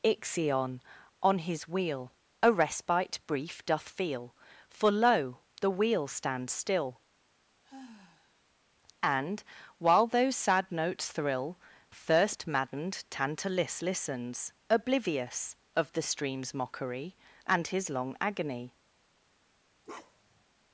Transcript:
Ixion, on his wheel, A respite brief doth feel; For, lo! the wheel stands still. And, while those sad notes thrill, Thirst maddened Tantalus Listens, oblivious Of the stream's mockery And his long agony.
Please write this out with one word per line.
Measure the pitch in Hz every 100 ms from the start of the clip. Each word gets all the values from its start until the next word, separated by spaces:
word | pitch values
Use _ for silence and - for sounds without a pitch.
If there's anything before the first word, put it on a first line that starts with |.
Ixion, | 214 - - - 156 135 131 127 - - - _
on | 196 190
his | 160 160 -
wheel, | 180 175 135 127 _ _ _
A | 233
respite | 196 151 - - 175 185 - -
brief | 143 160 - -
doth | 156 -
feel; | - 180 127 120 _ - - -
For, | - 214
lo! | 202 240 208 131 127 _ -
the | 196
wheel | 185 220 202 139
stands | - 143 127 127
still. | - - 190 135 123 _ _ _ _ _ _ _ 269 254 214 185 160 _ _ _ _ _ _ - _
And, | 151 135 143 208 - - - _
while | 170 180 233
those | 240 262
sad | 254 - 185 190
notes | 165 165 - -
thrill, | - 143 131 143 185 - - _
Thirst | - - 160 208 - -
maddened | 143 135 139 175 - -
Tantalus | - 139 151 196 185 160 -
Listens, | 170 185 - 127 120 123 - _ _
oblivious | 220 - 262 202 143 123 - - - _ -
Of | 151
the | 165
stream's | - - 139 135 131
mockery | 139 123 - 131 123 165 - - -
And | - 185 160
his | 185 185
long | 131 131 -
agony. | 202 202 151 123 127 _ _ _ _ _ _ _ _ _ _ _ - - - _ _ _ _ _ _